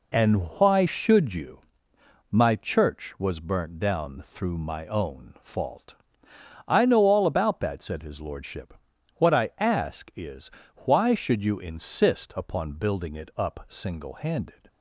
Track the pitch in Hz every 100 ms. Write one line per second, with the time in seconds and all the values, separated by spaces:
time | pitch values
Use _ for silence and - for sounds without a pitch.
0 | _ 113 107 104 82 - 196 196 185 -
1 | - 220 135 90 67 64 _ _ _ _
2 | _ _ _ 104 117 113 - - 175 -
3 | - - 95 82 80 95 82 82 101 87
4 | 73 69 - - 92 85 78 80 82 107
5 | 87 67 62 - - - 67 - - _
6 | _ _ _ - - - - 175 247 233
7 | 202 208 185 147 220 - 85 71 - 85
8 | 76 71 76 71 - 76 - - _ _
9 | _ _ 170 139 113 - 220 202 78 -
10 | - - 80 67 - - - - - 147
11 | 233 233 - 110 104 104 85 82 - -
12 | 196 - - - - 90 80 73 104 98
13 | 82 76 78 - 92 - - - 98 82
14 | 67 - 156 160 - _ - _